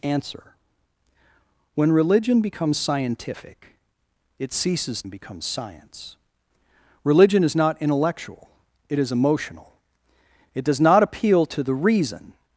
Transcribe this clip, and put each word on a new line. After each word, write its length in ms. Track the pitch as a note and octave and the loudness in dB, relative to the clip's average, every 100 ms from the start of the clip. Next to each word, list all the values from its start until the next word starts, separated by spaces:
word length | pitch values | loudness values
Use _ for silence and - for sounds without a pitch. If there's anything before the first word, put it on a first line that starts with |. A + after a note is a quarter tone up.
Answer. 520 | C#3+ C#3+ - - _ _ _ _ _ _ _ _ _ _ _ _ _ | -2 -4 -6 -18 _ _ _ _ _ _ _ _ _ _ _ _ _
When 160 | - D3+ | 0 2
religion 500 | D#3+ D#3+ G#3 A3+ A#3+ | 4 4 2 2 0
becomes 360 | G#3 - D#3+ D3 | 0 -4 -4 -2
scientific, 1000 | - C#3+ B2+ A2+ - B2 - - - _ _ _ _ _ _ _ | -2 -2 -4 -6 -10 -14 -16 -20 -20 _ _ _ _ _ _ _
it 160 | C3+ | -8
ceases 480 | - F#3 F3 - A2 | -4 -4 -4 -6 -8
and 80 | G2 | -10
becomes 340 | G2 - F#2+ | -16 -16 -12
science. 720 | - - A2 D#2 _ - - - _ _ _ _ _ _ _ _ | -10 -10 -10 -16 _ -20 -20 -20 _ _ _ _ _ _ _ _
Religion 380 | C#3+ D3 G3 G3+ | 2 6 6 6
is 120 | D#3+ | 2
not 220 | D#3+ D#3+ - | 2 0 0
intellectual 680 | D3 C#3+ D#3+ E3 - - - _ _ _ _ | -2 0 -2 -4 -14 -18 -20 _ _ _ _
it 60 | C#3+ | -4
is 120 | B2+ | -2
emotional. 600 | B2 C#3 D3+ - E2+ - _ _ _ _ _ _ _ _ | 0 0 0 -4 -16 -20 _ _ _ _ _ _ _ _
It 120 | C3+ | -4
does 140 | C3+ C3 | -2 4
not 240 | D#3+ G3 | 6 6
appeal 440 | G#3 - A3 F3+ D#3 | 4 0 2 2 2
to 160 | - | -2
the 100 | C3 | -4
reason. 640 | C3 F#3 A3 C3+ D#2+ F#2 _ _ | 0 2 2 0 -6 -18 _ _